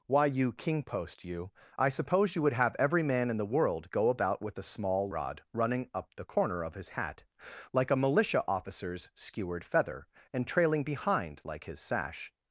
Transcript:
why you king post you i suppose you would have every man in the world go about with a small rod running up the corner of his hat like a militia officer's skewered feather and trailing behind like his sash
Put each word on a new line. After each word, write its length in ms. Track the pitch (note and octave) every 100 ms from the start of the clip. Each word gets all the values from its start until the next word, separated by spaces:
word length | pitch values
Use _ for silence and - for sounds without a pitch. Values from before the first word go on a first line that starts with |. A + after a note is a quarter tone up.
| -
why 180 | C#3
you 260 | D3 C3 B2+
king 300 | A2+ - D#3
post 420 | C#3 G2+ E2 -
you 280 | F2 F2 F#2 _ - -
i 120 | C3+
suppose 440 | - - F#3 G3+
you 80 | F3
would 120 | D3
have 200 | A#2+ B2 -
every 240 | C#3+ E3+
man 260 | D3+ B2+ B2
in 60 |
the 100 | A2
world 460 | G#2 C3+ C3+ D#2+ -
go 160 | G#2+ A2+
about 340 | B2 F#2+ G2+
with 160 | G#2 G2+
a 60 |
small 500 | - - G2 F#2+ G2+
rod 320 | E2 C2+ C#2+ _
running 380 | A2+ A2+ B2 B2+
up 200 | F#2+ -
the 100 | -
corner 400 | - - D#3 F2
of 100 | E2
his 140 | F#2+ F2+
hat 380 | - E2+ - _ _ - - -
like 160 | B2+ C3
a 120 | C3+
militia 440 | C3+ D#3+ G#3+ C3+ -
officer's 600 | F#2+ - - F#2 F2 -
skewered 520 | - - - F2+ F2 -
feather 420 | E3 - C2 - _ _
and 160 | C3 B2
trailing 360 | - E3 D#3
behind 580 | D3 C#3 G3+ F3+ E2 C#2+
like 200 | D#2+ D#2
his 160 | - D#2
sash 520 | - A2+ C#2+ - - _ _